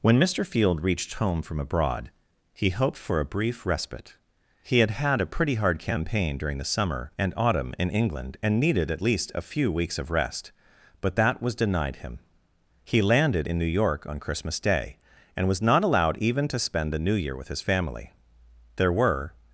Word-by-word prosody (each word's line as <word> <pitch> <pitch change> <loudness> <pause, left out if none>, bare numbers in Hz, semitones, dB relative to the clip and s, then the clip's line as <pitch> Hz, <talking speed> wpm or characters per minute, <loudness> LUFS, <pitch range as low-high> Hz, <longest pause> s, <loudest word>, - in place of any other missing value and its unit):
When 115 +2 +7
Mister 185 +6 +3
Field 100 - +2
reached 90 0 -1
home 90 -7 -1
from 80 -1 -6
abroad, 70 -3 -1 0.5
he 95 -3 +1
hoped 130 +9 0
for 80 - -2
a 75 - -1
brief 110 - -3
respite. 85 -4 -4 0.5
He 125 - +3
had 110 -2 +6
had 135 +5 +1
a - - -1
pretty 150 -6 0
hard 95 -7 +2
campaign 80 -1 -2
during 75 -2 -4
the 70 - -7
summer 65 +5 -1
and 95 -3 -1
autumn 110 - +1
in 90 0 -1
England, 105 - -2
and 110 0 +2
needed 160 - +2
at 80 +1 -4
least 115 -1 +1
a 85 - -4
few 135 - -1
weeks 85 +1 -2
of - - -7
rest; - - -2 0.5
but - - -1
that - - +4
was 120 +1 -2
denied 95 - -1
him. - - -12 0.7
He 115 -3 +3
landed 125 +7 +4
in 85 0 -2
New 85 - 0
York 100 +5 0
on 75 0 -8
Christmas - - -4
Day, - - 0 0.4
and 95 +1 +1
was 95 +1 0
not 115 - +5
allowed 85 - +3
even 125 +7 +1
to 125 -4 -3
spend 80 -7 -1
the 80 +2 -3
New 105 +2 +2
Year 70 -10 -3
with 65 - -13
his - - -4
family. 95 -5 -2 0.6
There 90 -2 +3
were - - +1
95 Hz, 195 wpm, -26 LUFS, 80-115 Hz, 0.7 s, When